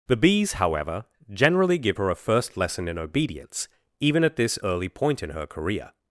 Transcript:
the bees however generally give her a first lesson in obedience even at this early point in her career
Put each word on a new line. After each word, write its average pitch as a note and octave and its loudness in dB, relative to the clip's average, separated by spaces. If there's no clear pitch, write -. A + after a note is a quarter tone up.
the B2+ 4
bees G3 2
however E2 -2
generally F3+ 2
give A2 -2
her G2 0
a F2 0
first - 0
lesson F2+ -2
in E2+ -6
obedience D#2+ -6
even D3 4
at D#3 2
this A#2 2
early F#2 0
point D3 -2
in D2+ -8
her D2+ -6
career D#2+ -6